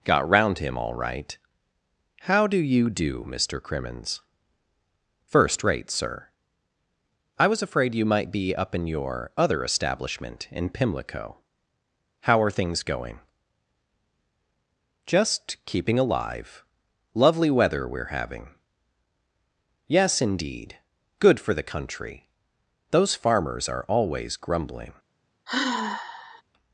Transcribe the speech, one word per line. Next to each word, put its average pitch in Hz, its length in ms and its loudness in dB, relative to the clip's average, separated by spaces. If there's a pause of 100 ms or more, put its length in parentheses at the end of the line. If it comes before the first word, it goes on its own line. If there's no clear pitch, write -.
Got 73 240 2
round 101 300 6
him 65 200 -4
all 58 160 -6
right. 62 440 -6 (840)
How 208 260 2
do 196 100 0
you 127 320 4
do, 71 380 -2
Mister 64 320 -4
Crimmins? 60 640 -8 (1040)
First - 360 2
rate, 82 280 -2
sir. - 380 -6 (1080)
I 165 100 4
was 214 140 0
afraid 127 340 0
you 110 100 2
might 104 260 2
be 92 240 0
up 95 200 -4
in 87 120 -2
your 67 500 -4
other 107 260 2
establishment 64 880 -4
in 85 180 -4
Pimlico. 67 680 -4 (840)
How 113 200 4
are 107 100 2
things 85 320 -2
going? 62 360 -6 (1900)
Just - 600 0
keeping 107 320 0
alive. 60 640 -4 (500)
Lovely 160 360 4
weather 82 380 2
we're 62 280 -6
having. 58 340 -8 (1400)
Yes, 180 340 4
indeed. 80 560 -4 (420)
Good 185 200 8
for - 140 -2
the 76 100 -2
country. - 640 -10 (640)
Those 185 240 2
farmers 78 540 0
are 62 180 -6
always 76 480 -2
grumbling. 64 580 -6 (1800)